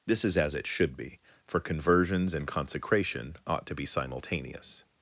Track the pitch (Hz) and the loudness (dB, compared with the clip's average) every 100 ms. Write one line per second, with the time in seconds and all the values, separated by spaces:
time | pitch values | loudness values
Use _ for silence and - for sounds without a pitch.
0 | - 113 107 87 73 71 - - 82 65 | 2 2 4 4 2 0 -4 2 0 0
1 | 64 - _ _ - 82 - 78 78 87 | -12 -14 _ _ -4 -4 -2 0 6 6
2 | 87 92 92 80 71 78 71 73 - 107 | 6 2 0 -2 -4 -4 -4 -6 0 2
3 | 95 - 65 80 - 82 - 71 67 - | 2 -4 -10 -10 -4 -4 -4 -6 -2 -2
4 | 65 65 - 82 64 - - - _ _ | -4 -6 -4 -6 -6 -12 -12 -14 _ _